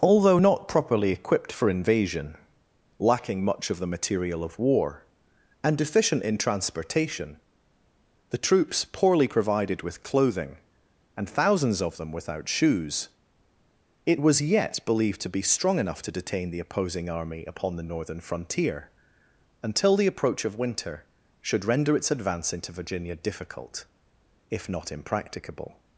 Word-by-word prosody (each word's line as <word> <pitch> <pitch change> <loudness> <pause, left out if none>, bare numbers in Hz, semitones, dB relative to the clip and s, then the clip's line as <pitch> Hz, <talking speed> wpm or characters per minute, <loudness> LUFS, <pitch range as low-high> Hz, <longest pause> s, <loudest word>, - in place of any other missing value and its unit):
Although 195 -2 +8
not 195 +2 +5
properly 115 - +2
equipped 90 - -1
for - - +1
invasion, 90 -6 0 0.6
lacking 110 -3 +1
much - - -1
of - - -3
the 90 -1 -4
material 90 -1 -2
of 85 0 -8
war, 135 +4 +1 0.6
and 150 +2 +3
deficient 155 - +3
in 110 0 -1
transportation, 100 - -2 0.9
the - - -3
troops 190 0 +3
poorly 180 -9 +4
provided 105 -3 0
with 85 +1 -9
clothing, 100 - +1 0.6
and 100 - -5
thousands 135 - +2
of 85 - -3
them 80 -1 -9
without 85 - -8
shoes, 75 -3 +1 1.0
it 170 -3 +3
was 145 0 +5
yet 200 +8 +1
believed 110 -3 +1
to - - -5
be 95 +1 -3
strong 185 - +4
enough - - -3
to - - -7
detain 90 -1 -5
the 85 0 -6
opposing 90 -1 -4
army 80 -1 -7
upon 95 -2 -6
the 85 0 -8
northern 80 0 -8
frontier 85 0 -4 0.7
until 195 - +4
the 205 -1 +4
approach - - -1
of 110 -1 -4
winter 120 -2 -5 0.3
should - - -1
render 145 +7 +3
its - - 0
advance 95 - -1
into 85 0 -8
Virginia 85 0 -7
difficult, 85 - -9 0.6
if - - -6
not - - -6
impracticable. - - -8
100 Hz, 140 wpm, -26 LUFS, 85-145 Hz, 1.0 s, Although